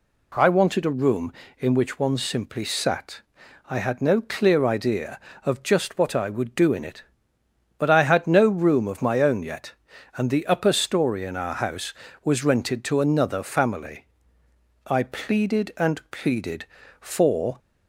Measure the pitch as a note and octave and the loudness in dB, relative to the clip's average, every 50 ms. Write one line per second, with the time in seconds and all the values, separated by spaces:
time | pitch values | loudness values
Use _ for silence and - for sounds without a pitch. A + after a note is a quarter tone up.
0 | _ _ _ _ _ _ - B2 C3+ F3+ F3 F#3 G3 F#3 - F#3+ D#3+ D#3+ C#3+ B2+ | _ _ _ _ _ _ 0 2 4 4 6 4 2 2 2 -2 -2 -2 -2 0
1 | C#3 C#3 A2+ F2 E2+ E2+ - - - - _ _ - B2+ B2+ C3 B2 - - - | 2 2 2 0 -4 -10 -12 -16 -20 -20 _ _ 0 0 2 2 0 -2 -2 -4
2 | C#3 C3+ C3+ B2+ - - - B2 G2+ - - A#2 A2 - - - - C3 F2+ - | -2 -2 -2 -2 -4 -4 -6 -6 -6 -6 -8 -8 -6 -6 -6 -2 -2 -2 -2 -2
3 | - - - - _ _ _ _ - - - _ _ - C3 B2 G2+ B2+ B2 - | -8 -16 -20 -20 _ _ _ _ -20 -20 -20 _ _ -8 -6 -4 -4 -4 -4 0
4 | C3+ D3 F#3+ A3+ A3+ _ - - G#3+ F#3+ F3 D3+ C3+ A#2+ A2+ G#2+ G2 B2 A2+ F2+ | 2 2 2 2 0 _ -6 0 2 4 4 4 2 2 0 0 0 -2 -2 -2
5 | D#2 C#2+ - - - - - - - D3 C3 - - - G#3 F3 - - - - | -6 -10 -14 -18 -20 -20 -20 -6 -4 -4 -4 -4 0 0 0 0 0 -6 -2 -2
6 | E3+ - - B2+ G2+ G2+ G#2 A2+ B2+ A#2 _ - F3 D#3+ A#2 E2 D2 D2+ - - | -2 0 0 -4 -4 -4 -4 -6 -6 -4 _ 2 2 2 2 -2 -4 -12 -14 -16
7 | - _ _ _ _ _ _ _ _ _ _ _ _ _ _ _ D3+ D3 D#3 D#3+ | -20 _ _ _ _ _ _ _ _ _ _ _ _ _ _ _ 2 4 4 4
8 | D3+ C#3 E3 E3+ - E3 E3 F#3+ A3 A3 G3+ F3 E3+ E3+ D#3 B2+ G#2+ G2+ G2 - | 6 4 2 2 4 4 4 6 6 4 2 2 2 4 4 4 0 -2 -4 -2
9 | B2+ A#2 A#2 B2+ C#3+ D3 B2+ G2 E2 D#2+ D#2 - - - _ _ _ _ - - | -2 0 2 2 2 2 2 0 -4 -8 -10 -12 -12 -20 _ _ _ _ -20 -20
10 | - _ - - B2+ B2 C3 D3+ - - F3+ - - G#3 F3 - - - - F3+ | -20 _ -6 -4 -2 0 0 -2 0 0 -2 2 2 0 0 0 -2 -2 0 0
11 | D#3 B2+ G#2+ F#2+ F#2+ F#2 F#2 F#2 F2+ F2 E2 - A#2+ F#2 D#2+ F2+ - - - - | 0 0 -2 -4 -6 -6 -6 -6 -6 -6 -4 -4 -6 -6 -6 -8 -12 -12 -14 -16
12 | - - - _ _ D#3 D3 B2 C3+ D3 C3+ A#2 - - B2+ A#2 - - D3 C#3 | -20 -20 -20 _ _ -2 -2 0 2 0 0 0 0 -2 -6 -6 -4 -2 0 0
13 | C#3+ D3 D3+ D3+ B2+ - G2+ F#2+ F#2 - - - C3+ A#2+ G2+ E2 D2+ D2+ D2+ - | 2 2 2 2 0 0 -2 -6 -8 -4 -2 0 0 0 -2 -6 -10 -14 -16 -18
14 | _ _ _ _ _ _ _ _ _ _ _ _ _ _ _ _ _ - C3+ C3 | _ _ _ _ _ _ _ _ _ _ _ _ _ _ _ _ _ -2 0 0
15 | B2+ C3 - - - - G#3+ G#3+ G#3+ G3 A3 G#3+ G#3 - - - E3+ D#3+ D#3 D3+ | 0 -2 -8 -14 -4 -2 0 0 0 0 0 -2 -2 -4 -4 0 0 0 0 -2
16 | _ _ - - - D3+ B2+ A2+ E2+ F2 E2 - - _ - - - - _ _ | _ _ -18 -4 -2 -2 -2 -2 -4 -8 -10 -10 -12 _ -20 -20 -20 -20 _ _
17 | - - - - F3 D3 G2+ D#2+ E2 A#2 B2+ - _ _ _ _ _ | -16 -10 2 2 4 4 4 0 -2 -4 -6 -8 _ _ _ _ _